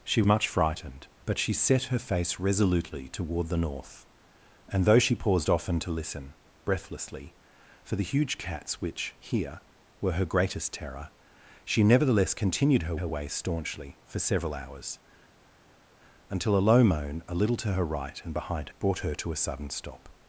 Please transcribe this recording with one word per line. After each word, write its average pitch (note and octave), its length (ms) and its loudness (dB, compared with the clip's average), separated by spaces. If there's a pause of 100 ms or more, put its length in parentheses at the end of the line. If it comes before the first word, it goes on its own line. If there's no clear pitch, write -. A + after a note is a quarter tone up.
She - 220 2
much G#2 220 4
frightened, D#2+ 600 0 (180)
but G#2 140 -2
she - 140 -2
set B2+ 320 2
her B2 140 -2
face - 400 -2
resolutely F2+ 680 2
toward E2 400 -4
the E2+ 80 0
north, D2 500 -6 (640)
and F#2+ 160 0
though G#2+ 140 8
she B2 160 4
paused F#2 340 2
often F2 320 2
to F2+ 100 -6
listen, D#2 440 -8 (300)
breathlessly, D#2 720 -6 (480)
for - 140 -4
the G2 60 0
huge C#3 340 0
cats - 440 -8
which, - 380 -6
here, E2 420 -4 (380)
were F#2 140 0
her F2+ 120 2
greatest - 480 0
terror, C#2+ 380 -10 (540)
she - 180 2
nevertheless A#2 500 6
continued A#2 500 2
her E2 120 -4
her E2+ 120 -4
way D2 220 -4
staunchly D#2+ 760 -6
for - 160 -6
several E2 340 0
hours, C2+ 440 -12 (1300)
until G2+ 280 2
a G2 80 4
low A#2+ 180 8
moan D#2 440 2
a E2+ 60 -6
little G#2+ 220 2
to G#2+ 180 -4
her F#2 120 0
right C#2+ 380 -6
and E2 100 -8
behind D#2 440 -4
brought G2 220 0
her D#2 140 -2
to E2 180 -6
a D2+ 40 -4
sudden C#2+ 320 -6
stop. - 400 -12 (200)